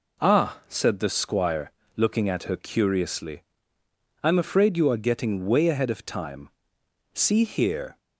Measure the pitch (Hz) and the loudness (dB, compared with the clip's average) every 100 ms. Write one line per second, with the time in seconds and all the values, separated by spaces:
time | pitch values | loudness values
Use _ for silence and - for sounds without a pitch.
0 | _ _ 175 202 101 - _ - 123 98 | _ _ 4 4 2 -8 _ 0 0 2
1 | 104 - - 104 87 80 71 _ _ - | -2 -2 -2 0 0 -2 -6 _ _ -2
2 | 110 - 104 90 - 92 - 113 101 95 | 0 2 0 -2 -4 -6 -2 0 2 2
3 | 87 - 80 76 _ _ _ _ _ _ | -2 -6 -10 -12 _ _ _ _ _ _
4 | _ _ 151 180 - 196 208 170 147 113 | _ _ 0 0 2 2 2 2 2 2
5 | 113 120 117 98 92 127 170 139 127 110 | 0 -2 -2 -2 0 2 2 0 -2 -4
6 | - 98 78 69 - _ _ _ _ _ | -6 -8 -8 -10 -18 _ _ _ _ _
7 | _ - - 214 226 - 107 78 67 - | _ -4 0 2 2 2 0 0 -6 -14
8 | _ | _